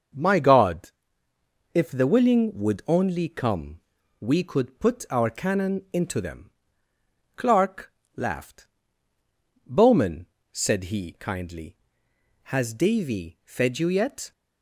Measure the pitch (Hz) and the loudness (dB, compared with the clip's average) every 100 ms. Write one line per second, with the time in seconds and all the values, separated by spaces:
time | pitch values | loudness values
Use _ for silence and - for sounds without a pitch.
0 | _ 135 175 196 135 131 98 85 - _ | _ -4 0 2 6 8 6 0 -12 _
1 | _ _ _ _ _ _ _ 175 160 127 | _ _ _ _ _ _ _ -2 -2 0
2 | 131 233 247 240 220 - 104 101 - 170 | 2 4 4 2 0 -2 -2 -2 0 0
3 | 190 175 160 - 120 92 71 80 _ _ | 0 -2 -6 -4 -2 -2 -6 -16 _ _
4 | _ _ 107 165 180 143 123 _ 226 247 | _ _ -2 -2 0 -4 -4 _ -2 -2
5 | - 127 117 - 185 196 190 190 _ 175 | -6 -2 -2 -2 -4 -2 -2 -6 _ -4
6 | 170 120 90 65 - _ _ _ _ _ | -4 -4 -8 -12 -20 _ _ _ _ _
7 | _ _ _ - 247 208 196 - - _ | _ _ _ -4 2 2 2 -4 -20 _
8 | _ - 120 69 - - _ _ _ _ | _ -8 -6 -6 -10 -20 _ _ _ _
9 | _ _ _ _ _ _ - 131 240 208 | _ _ _ _ _ _ -6 4 6 6
10 | 95 80 87 _ _ - - 104 90 104 | 2 -4 -16 _ _ -6 -2 -2 -2 -8
11 | 85 - - 92 87 85 78 _ _ _ | -8 -12 -8 -8 -8 -12 -16 _ _ _
12 | _ _ _ _ - 135 120 113 180 226 | _ _ _ _ -6 -4 -4 -2 0 0
13 | 151 104 82 _ _ - 127 127 170 185 | -4 -6 -8 _ _ -4 -2 -2 -2 -2
14 | 254 - - _ _ _ | -4 -8 -18 _ _ _